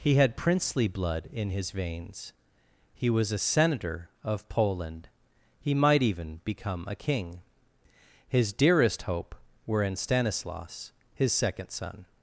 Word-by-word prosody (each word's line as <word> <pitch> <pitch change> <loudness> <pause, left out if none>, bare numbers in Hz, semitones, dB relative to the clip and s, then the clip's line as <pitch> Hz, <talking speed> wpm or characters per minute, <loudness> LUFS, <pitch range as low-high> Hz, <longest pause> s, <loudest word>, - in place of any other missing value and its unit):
He 145 -2 +5
had 135 -4 +6
princely 170 -9 +2
blood 90 -4 -4
in 105 -4 -4
his 95 -1 -3
veins, 85 -3 -7 0.6
he 125 - -2
was 115 -2 +2
a 105 - -1
Senator 95 - +2
of 105 -1 -4
Poland, 90 -7 -2 0.5
he 145 - 0
might 145 0 +6
even 85 -9 -1
become 100 -5 -5
a 100 - -5
king. 95 - -3 0.9
His 120 -5 +2
dearest 145 - +5
hope 85 -2 -5 0.3
were 110 -2 +1
in 95 -2 -2
Stanislaus, 125 -4 -2 0.2
his - - +2
second - - 0
son. - - -8
105 Hz, 135 wpm, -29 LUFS, 90-125 Hz, 0.9 s, had